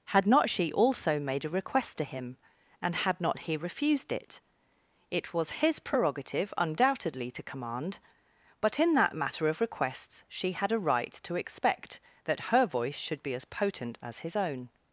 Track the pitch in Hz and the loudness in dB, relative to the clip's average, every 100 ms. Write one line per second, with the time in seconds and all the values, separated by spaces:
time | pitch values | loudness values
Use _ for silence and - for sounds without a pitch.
0 | - 196 190 262 247 - 170 - 240 247 | 4 4 6 6 4 0 0 4 4 4
1 | - 151 139 139 151 175 - 254 - - | 0 0 0 -2 -2 -4 0 -2 -2 -6
2 | 147 131 123 131 _ _ _ _ 180 165 | -6 -4 -8 -12 _ _ _ _ -4 0
3 | 196 175 165 - - 156 170 - 294 285 | 0 0 0 -2 -4 -4 -4 -2 2 2
4 | - 110 - - _ _ _ _ _ _ | 0 -6 -6 -20 _ _ _ _ _ _
5 | _ 160 - 170 160 - 320 302 - 262 | _ -4 -2 -2 -2 2 2 2 -2 2
6 | 170 139 - 143 196 - 160 156 262 269 | 2 0 -4 -2 -2 0 -2 4 2 2
7 | 175 131 123 - - 139 117 120 170 - | -4 -4 -6 -6 -10 -8 -6 -4 -4 -6
8 | _ _ _ _ _ _ 214 - 339 294 | _ _ _ _ _ _ 0 4 4 6
9 | 190 160 135 - 156 160 226 - 131 - | 4 2 -4 2 0 2 -4 0 -2 -2
10 | - - _ - 185 175 196 220 165 123 | -10 -12 _ -6 -4 -2 -2 0 2 2
11 | - - - 175 - - 233 - - - | 0 -8 -6 -6 -6 0 0 0 -8 -16
12 | _ _ - 147 - 240 226 123 120 - | _ _ -4 -4 2 4 4 2 -2 -4
13 | - 147 143 123 - - 202 - 117 113 | -6 -6 -4 -6 -8 -2 -2 -2 -8 -6
14 | 120 113 165 208 180 135 123 _ _ | -10 -6 -4 -2 -2 -4 -10 _ _